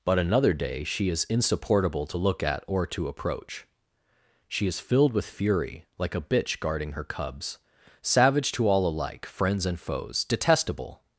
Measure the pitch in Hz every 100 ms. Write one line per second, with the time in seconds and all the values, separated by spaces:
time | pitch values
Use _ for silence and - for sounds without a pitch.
0 | - 92 87 117 131 76 69 65 87 -
1 | 95 85 - 113 - 92 - 101 92 76
2 | 73 87 95 92 73 71 - 95 85 -
3 | 73 - - 67 - - - _ _ _
4 | _ _ _ _ _ - 98 - - 123
5 | 143 110 - - 101 95 69 80 _ -
6 | 92 87 73 123 - - 80 78 76 76
7 | 73 - 69 69 - - _ _ - _
8 | - 127 131 139 131 - 110 98 90 78
9 | 69 - - - 95 101 92 87 - 69
10 | - - - 117 - 160 - - - -
11 | _